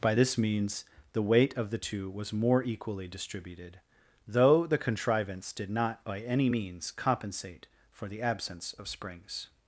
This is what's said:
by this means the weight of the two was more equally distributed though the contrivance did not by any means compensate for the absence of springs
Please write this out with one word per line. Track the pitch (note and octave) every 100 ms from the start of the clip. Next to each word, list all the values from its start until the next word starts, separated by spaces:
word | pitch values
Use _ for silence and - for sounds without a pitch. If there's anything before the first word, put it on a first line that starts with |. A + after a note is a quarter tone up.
by | A2+
this | A2 B2+ -
means | A2 G#2+ G2+ - - - -
the | A2+
weight | G#2 A2+ C3+ -
of | G#2+
the | G#2+
two | - G2+ F#2+
was | G2 G#2+
more | G#2+ A2+ B2+
equally | B2+ A2 - G2 F#2
distributed | F#2 - G2 F2 F2 F2 F#2 _ _ _ _ -
though | A2+ C3 D#3+ E3
the | D3+
contrivance | - G#2+ - A2 G2+ F#2 -
did | - G2
not | G#2+ A#2 A2+
by | - G2+
any | A#2+ B2+ C3
means | A#2 F#2+ F2+ -
compensate | - C3+ B2 G#2 - F#2+ E2 - _ _
for | - G2+
the | G#2
absence | A#2+ G#2+ - F2 -
of | - G2+
springs | - F#2+ F2 - - - _